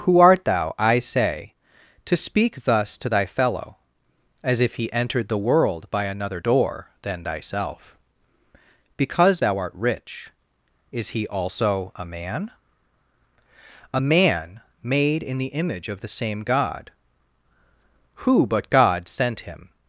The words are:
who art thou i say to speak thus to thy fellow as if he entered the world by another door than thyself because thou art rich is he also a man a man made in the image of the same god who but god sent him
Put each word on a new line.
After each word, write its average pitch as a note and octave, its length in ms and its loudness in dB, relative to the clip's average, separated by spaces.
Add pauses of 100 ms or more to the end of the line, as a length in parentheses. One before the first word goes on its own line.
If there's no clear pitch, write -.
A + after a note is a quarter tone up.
who F3+ 140 6
art F#3 260 8
thou F2 340 0
i A2+ 200 2
say G2 540 -4 (520)
to F3 120 4
speak - 460 4
thus A2 340 0
to - 120 -6
thy G#2 160 2
fellow A#2 520 -4 (640)
as B2 160 0
if A#2+ 160 0
he A2+ 160 -4
entered A#2+ 360 -2
the G#2+ 100 -2
world G#2+ 540 0
by G2+ 140 -2
another G2 340 -6
door A#2 500 0 (140)
than F2+ 220 -8
thyself D#2+ 760 -6 (960)
because F3 460 2
thou G2+ 180 0
art F2+ 180 -6
rich - 560 -6 (600)
is A#2 180 -4
he A2 180 -4
also G2 680 -2
a F2+ 100 -10
man F2+ 460 -8 (1400)
a C3 80 -2
man B2 640 0 (220)
made C#3+ 400 -2
in C3 160 -6
the C3 80 -4
image C#3 420 -6
of G2+ 120 -8
the G#2+ 80 -8
same G#2+ 340 -2
god A2+ 480 -2 (1300)
who A3+ 300 2
but G#2 240 -2
god F#2 360 4
sent B2 340 -2
him D#2 280 -16 (200)